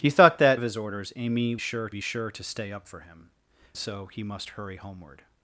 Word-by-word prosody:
He 145 - +5
thought 165 +2 +9
that, 135 -4 +7
of 120 - -4
his 115 -2 -3
orders, 100 -2 -7
Amy 120 -1 -1
sure 110 -1 -4
be 100 -1 -10
sure 110 +2 -4
to 100 - -13
stay 105 -3 -7
up 100 -1 -12
for 90 -4 -16
him, 85 0 -24 0.4
so 100 -3 -7
he 95 +4 -12
must 105 -2 -9
hurry 100 -3 -11
homeward. 90 -8 -18
105 Hz, 220 wpm, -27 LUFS, 95-120 Hz, 0.4 s, thought